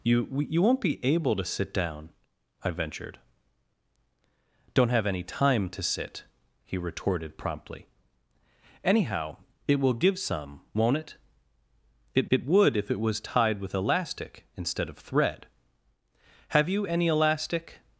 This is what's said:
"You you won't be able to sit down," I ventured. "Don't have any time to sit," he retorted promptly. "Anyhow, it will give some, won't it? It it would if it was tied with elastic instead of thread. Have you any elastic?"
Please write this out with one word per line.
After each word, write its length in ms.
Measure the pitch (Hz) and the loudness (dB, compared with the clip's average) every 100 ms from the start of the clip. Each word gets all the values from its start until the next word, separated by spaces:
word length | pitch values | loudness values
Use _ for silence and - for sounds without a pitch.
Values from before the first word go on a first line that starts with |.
"You 420 | 117 120 113 131 135 | 4 2 2 -4 -2
you 120 | 160 | 2
won't 200 | 208 262 | 2 2
be 220 | 165 135 | 0 0
able 300 | 127 170 147 | 0 2 2
to 100 | 98 | 0
sit 280 | 90 - 95 | -2 -4 -2
down," 360 | 98 87 76 78 _ _ _ _ _ | 0 -2 -4 -14 _ _ _ _ _
I 80 | 92 | -4
ventured. 480 | 82 80 - 82 - _ _ _ _ _ _ _ _ _ _ _ _ _ _ _ | -2 -4 -6 -12 -14 _ _ _ _ _ _ _ _ _ _ _ _ _ _ _
"Don't 160 | - 120 | 2 4
have 160 | 120 | 2
any 180 | 101 92 | 2 -2
time 460 | 87 - 139 120 92 | -6 0 2 2 0
to 140 | - | -4
sit," 400 | 92 - 76 - - _ _ _ | -6 -4 -8 -12 -18 _ _ _
he 140 | _ 92 | _ -4
retorted 600 | 87 - - 87 80 - | -4 -4 -2 -2 -6 -6
promptly. 500 | 82 76 - - - _ _ _ _ _ _ _ - - | -6 -6 -10 -16 -16 _ _ _ _ _ _ _ -20 -6
"Anyhow, 540 | 170 220 135 92 78 - - _ - | 0 2 2 -2 -4 -10 -20 _ 0
it 80 | 139 | 2
will 140 | 135 | 2
give 240 | 117 175 185 | 4 2 0
some, 440 | - 82 71 71 _ | -4 -4 -4 -14 _
won't 240 | 107 113 147 | 2 2 2
it? 200 | 156 - _ _ _ _ _ _ _ _ _ | -2 -20 _ _ _ _ _ _ _ _ _
It 160 | - 110 | -2 2
it 160 | - 127 | 0 4
would 300 | 190 180 107 | 4 6 4
if 140 | - | 0
it 80 | 104 | 0
was 200 | 110 104 | 0 -2
tied 400 | - 123 113 104 | 0 2 2 0
with 140 | 98 | -2
elastic 720 | 98 104 170 170 - - - _ - | 0 0 0 -2 -8 -10 -12 _ -8
instead 320 | 87 - 82 | -6 -4 -6
of 80 | 80 | -8
thread. 480 | - 135 123 78 - _ _ _ _ _ _ _ _ _ _ | -4 0 0 -4 -18 _ _ _ _ _ _ _ _ _ _
Have 200 | 151 151 | 0 2
you 180 | 196 190 | -2 0
any 220 | 170 170 | 0 2
elastic?" 720 | 156 156 156 - 165 - - _ | 2 2 0 -4 -6 -6 -20 _